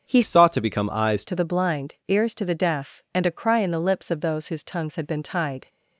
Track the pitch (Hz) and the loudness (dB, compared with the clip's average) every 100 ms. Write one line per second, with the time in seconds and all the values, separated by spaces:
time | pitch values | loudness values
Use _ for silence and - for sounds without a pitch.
0 | _ 247 - 170 170 - 107 104 104 107 | _ 2 6 6 6 4 0 0 -2 0
1 | 110 107 - 180 165 175 185 147 139 - | 0 0 -2 -4 -2 0 0 -2 -6 -14
2 | - 202 226 - 180 165 180 151 143 - | -2 0 0 -2 -4 0 0 -2 -6 -18
3 | _ 185 175 - 226 233 190 165 175 190 | _ -2 -2 0 0 2 2 0 0 0
4 | - 156 165 156 - 156 - 180 156 - | -2 -2 -2 -2 -4 -6 -6 -4 -4 -6
5 | 151 151 - 180 151 131 - _ _ | -4 -6 -4 -4 -4 -6 -14 _ _